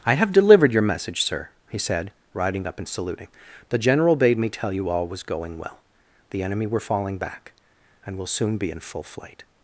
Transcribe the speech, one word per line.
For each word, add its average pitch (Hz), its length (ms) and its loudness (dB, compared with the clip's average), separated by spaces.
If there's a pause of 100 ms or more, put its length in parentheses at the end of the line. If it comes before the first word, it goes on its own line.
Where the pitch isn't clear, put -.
"I 117 100 2
have 196 160 0
delivered 196 420 8
your 110 80 4
message, 90 420 -2
sir," 76 260 -6 (200)
he - 80 -8
said, 92 340 -4 (220)
riding 95 320 -2
up 90 140 -8
and 104 100 -10
saluting. - 400 -8 (400)
"The 120 100 -2
general 151 380 4
bade 123 220 4
me 113 100 0
tell 107 240 -6
you 95 160 -4
all 87 180 0
was 90 160 -10
going 82 360 -6
well. - 240 -12 (480)
The 98 120 -4
enemy 101 240 -2
were 107 140 0
falling 98 380 -2
back, - 340 -10 (540)
and 95 100 -8
will 95 100 -8
soon 110 300 -2
be 98 140 -4
in 82 100 -10
full - 240 -12
flight." - 400 -18 (200)